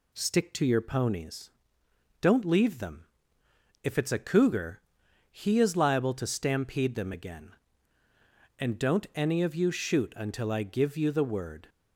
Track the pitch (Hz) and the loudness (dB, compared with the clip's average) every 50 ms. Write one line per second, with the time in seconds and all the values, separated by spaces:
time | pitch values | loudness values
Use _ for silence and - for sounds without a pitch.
0 | _ _ _ - - - - 175 170 - - - 156 131 117 113 113 - - 131 | _ _ _ -8 -6 0 0 0 0 0 -4 0 2 4 4 2 2 0 -2 0
1 | 127 117 101 85 80 78 - - - - _ _ _ _ _ _ _ _ _ _ | 0 0 0 -2 -6 -12 -14 -16 -18 -20 _ _ _ _ _ _ _ _ _ _
2 | _ _ _ _ - 170 226 262 214 170 165 190 226 240 175 120 107 85 76 76 | _ _ _ _ 4 4 4 4 4 2 4 4 4 2 0 -4 -10 -10 -10 -14
3 | - _ _ _ _ _ _ _ _ _ _ _ _ _ _ _ - 131 - 151 | -20 _ _ _ _ _ _ _ _ _ _ _ _ _ _ _ -6 -2 -2 -2
4 | 127 - 127 107 - - - 202 269 240 143 101 85 82 95 - _ _ _ _ | -2 -2 -4 -4 -4 4 6 6 6 6 2 0 -4 -6 -10 -16 _ _ _ _
5 | _ _ _ _ _ _ _ - - 202 214 233 233 208 165 175 156 143 135 131 | _ _ _ _ _ _ _ -4 0 2 4 4 4 2 4 2 2 4 4 2
6 | 123 131 127 127 123 - - - - 139 135 135 135 131 - 139 131 127 117 117 | 0 -2 -2 -2 -6 -6 -6 -2 -2 0 0 0 -2 -4 -2 -2 -2 0 -2 -4
7 | 98 95 92 87 - 92 85 78 78 - - _ _ _ _ _ _ _ _ _ | -6 -6 -8 -10 -12 -14 -14 -14 -16 -20 -20 _ _ _ _ _ _ _ _ _
8 | _ _ _ _ _ _ _ _ _ _ _ - 135 123 110 - 135 131 156 208 | _ _ _ _ _ _ _ _ _ _ _ -6 -4 -4 -2 -2 0 0 0 0
9 | - - _ 151 151 156 165 170 175 170 147 165 180 180 175 - - - 180 151 | -2 -4 _ -2 -2 0 0 0 0 -2 0 0 0 0 0 -2 -4 0 0 0
10 | 107 - - - 107 107 101 - 117 110 110 110 107 95 - 123 139 147 143 160 | 0 0 -4 -8 -6 -6 -4 -4 -4 -2 -2 -2 -4 -4 0 -2 -2 0 0 -2
11 | 151 151 143 156 147 127 107 98 87 82 78 76 - - _ _ _ _ _ | -2 0 0 0 0 0 -2 -6 -6 -8 -12 -16 -20 -20 _ _ _ _ _